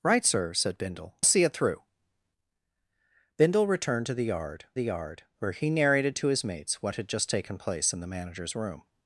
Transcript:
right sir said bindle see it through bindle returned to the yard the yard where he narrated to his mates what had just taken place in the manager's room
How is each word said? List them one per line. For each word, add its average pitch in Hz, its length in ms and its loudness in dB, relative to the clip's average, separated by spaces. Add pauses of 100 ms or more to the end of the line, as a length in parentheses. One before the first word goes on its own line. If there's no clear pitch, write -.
right 214 220 4
sir 87 280 2
said 92 240 0
bindle 90 480 -8
see 170 200 6
it 151 80 2
through 98 300 0 (1500)
bindle 190 300 6
returned 127 400 0
to 131 80 -4
the 120 100 -2
yard 82 500 -4
the 127 100 -4
yard 85 400 -6 (140)
where 101 120 -2
he 156 180 -4
narrated 139 480 4
to 151 100 -2
his 139 160 0
mates 87 380 -6
what 101 160 -4
had 104 100 -6
just - 220 -2
taken 98 280 -4
place 90 360 -2
in 92 80 -8
the 87 60 -8
manager's 87 480 -8
room 101 280 -8 (240)